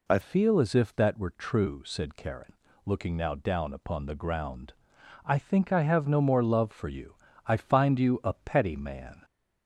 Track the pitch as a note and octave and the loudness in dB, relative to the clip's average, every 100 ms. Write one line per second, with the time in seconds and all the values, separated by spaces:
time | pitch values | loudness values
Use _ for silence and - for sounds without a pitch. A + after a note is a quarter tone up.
0 | _ G2 - F#3 A3 G3+ A#2 B2+ A#2 - | _ 0 2 0 2 2 4 2 0 0
1 | G#2+ G#2+ F2+ - - A2 F#2 C#2 - - | 0 0 -8 -8 -2 0 0 -4 -10 -8
2 | D2+ - - C2 - _ _ _ - G2 | -8 -8 -12 -12 -16 _ _ _ -6 -4
3 | F#2 E2+ E2 C#2+ G2+ F2+ D2+ C2+ - E2 | -2 -2 -2 -4 -4 -2 -4 -8 -8 -6
4 | C#2+ D2 E2+ D#2+ D2 B1+ C2 _ _ _ | -6 -6 -4 -4 -6 -10 -16 _ _ _
5 | - - - C#3+ - G3 F#3 F#3 D3 E3 | -20 -14 -2 -2 2 0 2 0 2 2
6 | C#3+ D3 C#3 B2+ A#2 A2+ A2+ - D2+ C2+ | 2 2 4 4 4 2 0 -4 -10 -10
7 | - _ _ - - A2+ - C3+ C#3 B2+ | -14 _ _ -14 -2 -2 4 4 4 4
8 | B2+ B2 - - - D3 G2 C#2+ C#2+ C2+ | 2 2 -2 -6 0 0 0 -4 -8 -12
9 | B1+ - _ _ _ _ | -16 -20 _ _ _ _